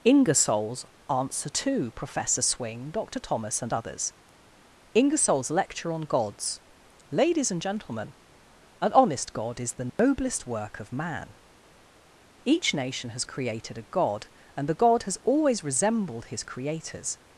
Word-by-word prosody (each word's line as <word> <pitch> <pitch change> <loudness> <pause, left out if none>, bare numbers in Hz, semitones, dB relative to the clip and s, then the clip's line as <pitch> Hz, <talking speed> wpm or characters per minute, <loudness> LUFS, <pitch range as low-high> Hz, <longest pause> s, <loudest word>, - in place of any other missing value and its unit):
Ingersoll's 135 - +5 0.3
Answer 130 +3 -1
To 250 - -1
Professor - - -1
Swing, 125 +4 0
Doctor 225 +4 -5
Thomas, - - -2
And - - -6
Others - - -3 0.8
INGERSOLL'S 230 - +5
LECTURE 170 -1 -1
ON 160 -1 -5
GODS 155 - -1 0.5
Ladies 310 -10 +3
and 170 -3 -3
Gentlemen: 195 - -6 0.7
An - - +1
honest - - +5
god 120 +3 -6
is 120 -2 -3
the 125 - -8
noblest 255 - +1
work 110 -3 -7
of 110 +1 -14
man. 155 +7 -6 1.1
Each 315 - +4
nation 130 -4 -4
has 125 +1 -2
created 120 -2 -6
a 115 -2 -12
god, 105 0 0 0.3
and 140 +2 -4
the 165 - +2
god 235 +5 +5
has 195 -3 -3
always 265 - +3
resembled 170 - +1
his 115 - -6
creators. 150 +5 -6
150 Hz, 135 wpm, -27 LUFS, -, 1.1 s, Ingersoll's